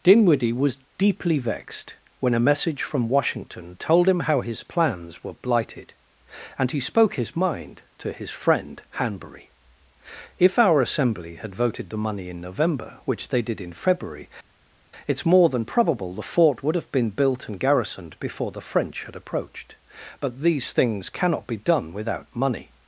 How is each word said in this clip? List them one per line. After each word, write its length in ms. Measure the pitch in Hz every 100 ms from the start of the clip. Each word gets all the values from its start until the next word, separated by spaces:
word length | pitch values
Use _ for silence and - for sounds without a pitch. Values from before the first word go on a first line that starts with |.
Dinwiddie 500 | 175 226 202 139 117
was 260 | 120 139 - _ -
deeply 400 | 202 190 170 151
vexed 600 | 117 87 - - - - _ _
when 140 | 127
a 60 | 117
message 420 | 123 147 170 143
from 280 | - 139 113
Washington 680 | 139 - 107 - - 87
told 340 | 92 - 170 175
him 120 | 180
how 200 | 135 143
his 220 | 113 110
plans 600 | - 170 156 90 85 82
were 120 | 98
blighted; 580 | 85 123 120 113 - - _ _ _ _ - - -
and 140 | 127
he 80 | 143
spoke 360 | - 226 226
his 200 | - 113
mind 480 | 165 180 101 76 - _ _
to 120 | 107
his 200 | - 101
friend 500 | - - 139 76 71 -
Hanbury: 580 | - 120 98 - 73 - _ _ _ _ _ - - - _
"If 180 | 185 -
our 240 | 214 151
Assembly 540 | 123 - 127 95 85
had 180 | 85 107
voted 380 | 95 120 - 95
the 100 | 107
money 280 | 107 104 90
in 120 | 87
November 600 | 90 101 170 143 - -
which 220 | - 113 -
they 160 | 123
did 180 | 113 104
in 120 | 87
February, 540 | 85 - 180 90 76 71 - _ _ _ _ _ - -
it's 180 | 131 165
more 240 | 185 170
than 160 | 123 107
probable 480 | - 190 120 92
the 80 | 92
fort 400 | - - 160 120
would 140 | 139 170
have 160 | -
been 180 | 139 117
built 380 | 98 139 127 -
and 120 | 98
garrisoned 600 | 131 143 104 - 85 -
before 320 | 135 - 107
the 100 | 98
French 440 | - - - - -
had 100 | 95
approached; 640 | - 160 - - - - _ - - -
but 240 | 135 123
these 280 | 160 151 -
things 380 | - 123 104 -
cannot 380 | - 180 165 -
be 100 | 107
done 360 | - 156 82
without 340 | 95 107 82 - 117
money. 380 | 135 92 - _